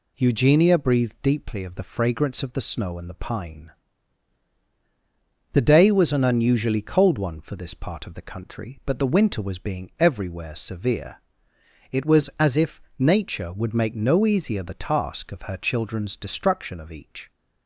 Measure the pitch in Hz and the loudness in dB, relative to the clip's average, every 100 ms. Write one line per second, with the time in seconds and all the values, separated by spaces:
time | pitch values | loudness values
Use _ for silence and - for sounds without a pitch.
0 | _ _ 123 113 131 147 170 170 139 123 | _ _ 0 4 4 6 6 4 4 2
1 | 117 _ 139 147 - 107 92 95 - - | 0 _ -2 -2 -4 -8 -8 -10 -10 -2
2 | 117 120 143 - 127 - - - 95 87 | 0 0 -2 -2 -4 -4 -2 -2 -4 -6
3 | 87 - - 113 82 78 78 _ _ _ | -10 -10 -6 -6 -6 -12 -20 _ _ _
4 | _ _ _ _ _ _ _ _ _ _ | _ _ _ _ _ _ _ _ _ _
5 | _ _ _ _ _ 147 120 156 208 196 | _ _ _ _ _ 2 6 6 8 4
6 | 170 143 127 120 117 120 117 107 - - | 2 2 2 2 2 2 2 -2 0 4
7 | 196 123 95 78 - 90 90 - - 85 | 4 2 -4 -8 -12 -10 -10 -8 -8 -10
8 | - 82 - 92 92 - - 139 - 131 | -12 -14 -14 -14 -12 -12 -12 -8 -6 -2
9 | 135 165 214 - 98 90 104 92 92 _ | 2 2 2 0 -6 -6 -8 -8 -12 _
10 | 170 117 92 85 80 78 - 90 117 98 | 2 2 -8 -6 -8 -6 -6 -4 -2 -4
11 | 67 - _ _ _ _ _ _ _ 131 | -6 -18 _ _ _ _ _ _ _ -4
12 | 151 156 - - 151 127 160 - - - | 2 2 2 0 0 2 -2 -4 -20 0
13 | 135 202 196 - 85 95 113 113 110 110 | 2 2 0 -6 -6 -4 -2 0 -2 0
14 | 110 175 220 208 - 101 90 - - 151 | 2 2 2 0 0 -4 -6 -8 -2 -2
15 | 73 - - 95 - 95 - 120 110 110 | -2 -8 -10 -10 -10 -6 -4 -4 -4 -4
16 | 104 - 98 - 117 - - 85 78 78 | -4 -6 -4 0 0 -2 -8 -12 -12 -16
17 | - - - _ _ _ | -14 -18 -18 _ _ _